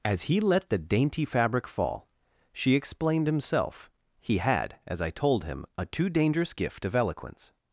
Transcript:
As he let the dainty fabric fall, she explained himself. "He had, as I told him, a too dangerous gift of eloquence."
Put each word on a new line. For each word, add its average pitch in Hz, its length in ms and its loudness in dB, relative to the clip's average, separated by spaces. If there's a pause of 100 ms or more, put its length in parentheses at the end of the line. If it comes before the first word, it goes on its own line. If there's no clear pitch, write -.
As 104 200 0
he 180 160 2
let 196 300 2
the 104 80 2
dainty 117 480 2
fabric 117 420 0
fall, - 400 -4 (460)
she 131 220 2
explained 160 520 0
himself. 151 640 -2 (300)
"He 104 200 0
had, 90 380 -2 (100)
as 85 140 -6
I 82 80 -2
told 120 360 0
him, 67 200 -8 (120)
a 92 80 -4
too 185 240 -2
dangerous 160 440 2
gift - 340 -6
of 98 100 -2
eloquence." - 560 -4 (220)